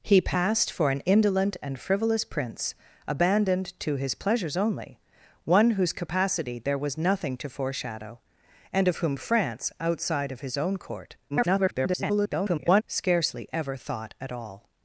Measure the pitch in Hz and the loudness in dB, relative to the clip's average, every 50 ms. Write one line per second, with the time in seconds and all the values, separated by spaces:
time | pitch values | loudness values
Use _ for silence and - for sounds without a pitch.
0 | - - 202 190 180 - - 180 175 196 220 - - - - - 160 139 135 143 | 6 8 6 6 6 4 0 0 2 2 2 0 -2 -2 0 0 0 0 0 0
1 | - 180 196 214 214 208 190 190 190 202 - - - 139 135 123 - - 190 202 | 2 4 4 6 4 4 2 2 0 0 -2 -4 -6 -6 -6 -6 -2 -2 0 0
2 | 226 226 226 220 - _ - 156 127 117 95 - - - - _ _ _ _ _ | 2 0 0 0 -2 _ -4 -4 -4 -4 -6 -8 -8 -8 -8 _ _ _ _ _
3 | _ - 143 131 175 180 202 214 208 190 185 185 185 - - _ - 156 147 131 | _ -6 0 2 2 4 4 4 4 2 2 0 -2 -6 -8 _ -4 -2 -2 -2
4 | 135 131 - _ - 196 226 240 196 151 139 175 202 226 180 120 - - 123 _ | -2 -4 -6 _ 0 0 0 0 -2 -2 -2 0 0 0 0 -2 -6 -10 -16 _
5 | _ _ _ _ - _ _ _ _ 151 175 202 226 240 220 190 185 165 - - | _ _ _ _ -20 _ _ _ _ 4 6 6 6 6 4 2 0 0 0 -4
6 | 175 - 165 185 190 190 - - 139 127 120 120 - 139 143 135 143 147 131 147 | -6 -4 0 0 0 0 0 -4 -4 -4 -6 -4 -2 -2 -2 0 -2 -2 -2 0
7 | 160 180 196 190 - 139 131 - - 135 - - 135 135 135 - - 123 110 110 | 0 0 0 0 0 -4 -4 -4 -6 -10 -6 -4 -4 -4 -4 -6 -6 -8 -8 -8
8 | 110 107 117 - _ _ _ _ _ _ _ _ _ _ - 190 190 175 165 - | -10 -12 -14 -16 _ _ _ _ _ _ _ _ _ _ 0 2 2 2 2 2
9 | 170 151 139 135 - - 233 226 175 127 113 - - - - _ 160 165 170 - | 0 0 0 -2 -2 0 0 2 2 0 -4 -6 -8 -10 -6 _ -2 -2 -2 -2
10 | - - 165 143 143 131 131 - - 131 - 139 151 185 202 185 - - 117 95 | -2 -4 -2 -2 -2 -4 -6 -8 -6 -6 -4 -2 -2 -2 -2 -4 -6 -8 -10 -10
11 | 90 _ - _ _ _ 143 143 170 175 185 196 196 180 - 127 131 175 185 - | -10 _ -20 _ _ _ 0 0 2 4 4 4 2 0 2 0 0 0 0 0
12 | - 156 202 208 208 202 - 156 196 190 170 151 - - 185 214 - _ - - | 0 0 2 0 0 0 0 -2 0 0 0 0 4 4 4 4 4 _ -8 -2
13 | - 185 175 170 160 - - 120 - - - 165 147 139 135 123 - - 131 110 | 0 2 2 2 2 -2 -4 -8 -8 -4 -4 -4 -4 -4 -6 -6 -4 -6 -4 -4
14 | 110 107 - _ 135 127 127 123 117 107 98 101 _ _ _ _ | -4 -8 -10 _ -8 -8 -6 -8 -8 -10 -12 -14 _ _ _ _